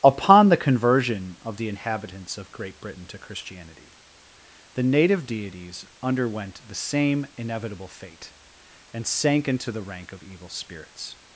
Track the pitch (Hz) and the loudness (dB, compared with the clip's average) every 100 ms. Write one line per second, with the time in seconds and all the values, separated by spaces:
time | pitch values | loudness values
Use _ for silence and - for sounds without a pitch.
0 | 139 - - 202 208 175 143 123 120 131 | 8 6 8 10 10 6 4 4 6 4
1 | 123 104 92 85 113 104 113 98 117 110 | 4 -4 -6 -10 -10 -6 -6 -4 -4 -6
2 | 101 92 92 - 95 - 98 92 104 90 | -6 -12 -12 -12 -12 -12 -12 -10 -14 -12
3 | 87 98 - 101 - 92 82 78 - - | -14 -16 -12 -12 -12 -16 -18 -20 -20 -20
4 | - - - - - - - - 127 143 | -20 -20 -20 -20 -20 -20 -8 0 4 4
5 | 175 196 127 110 101 90 90 90 - - | 4 2 -2 -6 -6 -10 -14 -14 -18 -6
6 | 127 131 123 107 98 - 107 98 - 143 | -2 0 -2 -4 -8 -12 -14 -10 -4 0
7 | 143 143 139 - 113 113 107 95 92 - | 0 0 -4 -8 -6 -6 -8 -10 -14 -16
8 | 92 82 - - - - - - - 113 | -18 -18 -20 -20 -20 -20 -20 -20 -12 -8
9 | 113 - 147 147 143 127 - 110 98 90 | -6 0 2 2 0 -2 -4 -6 -8 -12
10 | 87 95 95 92 87 - - 85 76 - | -14 -16 -16 -18 -14 -14 -12 -16 -18 -14
11 | - - - | -16 -16 -20